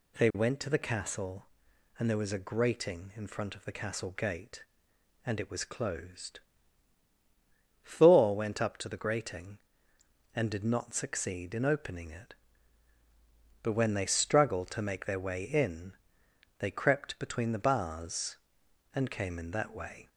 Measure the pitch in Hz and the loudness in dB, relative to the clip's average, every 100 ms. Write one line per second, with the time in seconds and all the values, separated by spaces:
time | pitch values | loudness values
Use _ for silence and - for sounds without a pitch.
0 | _ - 117 98 113 135 135 151 - 110 | _ 4 4 4 0 0 -2 -2 0 -4
1 | 92 - 92 95 - _ - _ _ - | -2 -6 -6 -8 -16 _ -20 _ _ -2
2 | 117 107 101 101 95 110 120 113 - 85 | 0 0 0 -4 -4 2 2 2 -6 -8
3 | 95 110 104 - 101 101 - - 104 - | -10 -10 -10 -6 -6 -6 -10 -6 -6 -6
4 | 95 92 107 85 104 - - _ _ _ | -8 -4 -4 -4 -10 -18 -20 _ _ _
5 | _ _ - 107 98 92 - - 113 82 | _ _ -4 -4 -4 -6 -8 -4 -4 -4
6 | 90 90 - - _ _ _ _ _ _ | -10 -12 -14 -14 _ _ _ _ _ _
7 | _ _ _ _ _ _ _ _ - - | _ _ _ _ _ _ _ _ -18 8
8 | 160 175 107 101 107 104 113 - 104 101 | 12 12 8 2 -2 0 -2 -2 -10 -4
9 | 107 113 - 90 92 101 _ _ _ _ | -2 -2 -4 -10 -12 -16 _ _ _ _
10 | _ _ _ - 113 101 110 120 - - | _ _ _ -2 -2 0 0 0 0 -6
11 | 139 - - 90 90 113 135 151 - 87 | -4 -4 -4 -6 -6 -2 0 0 -2 -10
12 | 82 80 - - _ _ _ _ _ _ | -10 -14 -16 -20 _ _ _ _ _ _
13 | _ - _ _ - - 117 107 113 101 | _ -20 _ _ -20 -6 -2 2 2 2
14 | 95 - - 147 147 92 92 - 104 95 | 0 0 4 6 6 2 -4 -4 -4 -4
15 | - 98 95 92 101 151 117 82 92 - | -2 -2 -2 -4 0 0 0 -2 -12 -16
16 | _ _ _ _ _ _ 101 - - 135 | _ _ _ _ _ _ -6 2 2 2
17 | - - - - 117 110 127 131 85 80 | -2 -10 -6 -2 -2 2 2 2 0 -6
18 | 85 - - - _ _ _ _ _ 139 | -6 -6 -8 -10 _ _ _ _ _ -4
19 | 131 - 95 85 82 107 - - - - | -2 -2 -4 -4 -6 -6 -6 -8 -12 -12
20 | - | -20